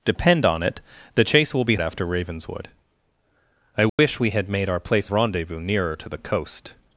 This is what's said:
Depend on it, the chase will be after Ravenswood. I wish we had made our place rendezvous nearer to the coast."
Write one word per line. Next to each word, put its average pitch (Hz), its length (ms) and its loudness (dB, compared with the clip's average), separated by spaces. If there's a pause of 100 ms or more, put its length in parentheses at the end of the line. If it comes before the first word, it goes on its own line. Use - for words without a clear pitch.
Depend 160 420 2
on 82 180 2
it, - 180 -2 (340)
the 117 80 6
chase 151 300 2
will 127 120 0
be 117 140 2
after 85 260 -4
Ravenswood. 87 640 -6 (1040)
I 107 100 4
wish 143 340 2
we 113 120 2
had 101 180 -2
made 98 180 -2
our 90 120 -2
place 107 320 0
rendezvous 87 480 0
nearer 87 380 -2
to - 120 -14
the 73 80 -8
coast." - 560 -6 (220)